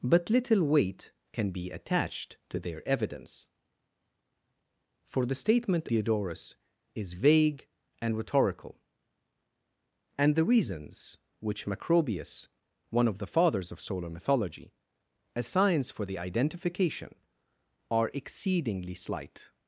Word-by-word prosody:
But 170 Hz, +10 st, +4 dB
little 235 Hz, -5 st, +4 dB
weight 145 Hz, -11 st, +2 dB, 0.2 s
can 100 Hz, -3 st, -1 dB
be 90 Hz, 0 st, -6 dB
attached -, -, -3 dB
to -, -, -3 dB
their -, -, -7 dB
evidence; -, -, -2 dB, 1.5 s
for 125 Hz, -2 st, -1 dB
the 135 Hz, -, 0 dB
statement 205 Hz, -, +2 dB
Diodorus 105 Hz, -6 st, 0 dB, 0.4 s
is 95 Hz, -5 st, -4 dB
vague 150 Hz, -, +4 dB, 0.3 s
and 115 Hz, -1 st, 0 dB
rhetorical, 110 Hz, -, 0 dB, 1.4 s
and 145 Hz, +1 st, +5 dB
the 160 Hz, -, +4 dB
reasons 115 Hz, -, +1 dB, 0.2 s
which 105 Hz, -1 st, -4 dB
Macrobius, 125 Hz, -, +1 dB, 0.4 s
one 120 Hz, +1 st, +4 dB
of 105 Hz, -3 st, -1 dB
the 100 Hz, -, -5 dB
fathers 110 Hz, -, +2 dB
of -, -, -11 dB
solar 90 Hz, -4 st, -4 dB
mythology, 95 Hz, -, -1 dB, 0.6 s
assigns 160 Hz, -, +3 dB
for 105 Hz, -, -4 dB
the 95 Hz, -2 st, -6 dB
identification 165 Hz, -, -1 dB, 0.7 s
are 115 Hz, -1 st, +2 dB
exceedingly 130 Hz, -, -1 dB
slight. 90 Hz, -, -6 dB
120 Hz, 110 wpm, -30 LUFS, -, 1.5 s, and